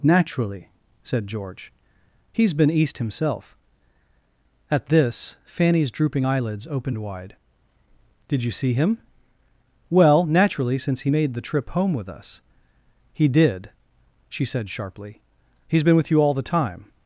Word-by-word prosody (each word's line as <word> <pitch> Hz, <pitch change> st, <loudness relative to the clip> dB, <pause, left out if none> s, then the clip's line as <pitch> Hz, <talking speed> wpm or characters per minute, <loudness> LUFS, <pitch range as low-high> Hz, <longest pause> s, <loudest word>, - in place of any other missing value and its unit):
"Naturally," 140 Hz, -, +1 dB, 0.4 s
said 115 Hz, -5 st, -3 dB
George. 100 Hz, -3 st, -10 dB, 0.6 s
"He's 220 Hz, -8 st, +2 dB
been 155 Hz, -1 st, +4 dB
East 160 Hz, -2 st, +1 dB
himself." 125 Hz, +3 st, -4 dB, 1.2 s
At -, -, 0 dB
this 150 Hz, -6 st, +2 dB
Fanny's 170 Hz, -6 st, +1 dB
drooping 150 Hz, -2 st, -1 dB
eyelids 120 Hz, -5 st, -2 dB
opened 130 Hz, -5 st, -4 dB
wide. 95 Hz, -3 st, -10 dB, 0.9 s
"Did 130 Hz, -4 st, -1 dB
you 120 Hz, -, -2 dB
see 130 Hz, +2 st, -1 dB
him?" 175 Hz, -, +1 dB, 0.9 s
"Well, 170 Hz, -2 st, +6 dB
naturally, 150 Hz, -7 st, +2 dB
since 130 Hz, -1 st, -2 dB
he 140 Hz, -, -1 dB
made 150 Hz, -2 st, +1 dB
the 120 Hz, -, -6 dB
trip 145 Hz, -1 st, -4 dB
home 180 Hz, 0 st, 0 dB
with 100 Hz, -7 st, -7 dB
us!" -, -, -13 dB, 0.7 s
"He 155 Hz, -, +3 dB
did?" 125 Hz, -, +2 dB, 0.6 s
she 140 Hz, -, -4 dB
said 115 Hz, -4 st, -4 dB
sharply. 105 Hz, +2 st, -10 dB, 0.5 s
"He's 160 Hz, -1 st, +2 dB
been 165 Hz, -1 st, +6 dB
with 165 Hz, 0 st, +1 dB
you 155 Hz, -1 st, +5 dB
all 145 Hz, -1 st, +3 dB
the 135 Hz, -, -3 dB
time?" 140 Hz, -, -3 dB
140 Hz, 140 wpm, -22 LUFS, 115-160 Hz, 1.2 s, Well